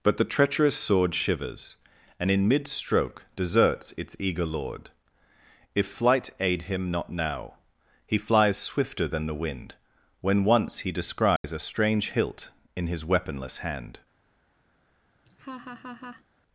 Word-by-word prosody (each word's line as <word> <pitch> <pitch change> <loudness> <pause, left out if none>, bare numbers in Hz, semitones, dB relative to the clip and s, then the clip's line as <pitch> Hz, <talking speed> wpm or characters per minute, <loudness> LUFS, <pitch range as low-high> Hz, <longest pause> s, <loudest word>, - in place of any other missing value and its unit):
But 105 - +3
the 115 - +3
treacherous 140 0 +3
sword 90 -4 +3
shivers, - - -2 0.4
and 90 +2 +1
in 100 0 +3
mid 140 +4 +2
stroke - - -1
deserts 90 -2 +2
its - - -7
eager 90 -3 -1
lord. 80 -2 -7 0.9
If 100 0 +2
flight 125 +4 +2
aid 90 -2 0
him 95 -1 -4
not 85 -1 -4
now! 80 -3 -4 0.5
He 110 - +2
flies 105 -2 +4
swifter - - 0
than 80 -1 -3
the 75 -1 -5
wind, 75 -6 -7 0.5
when 100 +1 +2
once 115 +2 +4
he - - -3
descries - - +1
a - - -5
strange 110 -1 +1
hilt - - -2 0.3
in 90 -2 -3
his 85 -2 -5
weaponless 80 -8 -1
hand. - - -8
95 Hz, 130 wpm, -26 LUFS, 85-105 Hz, 0.9 s, flies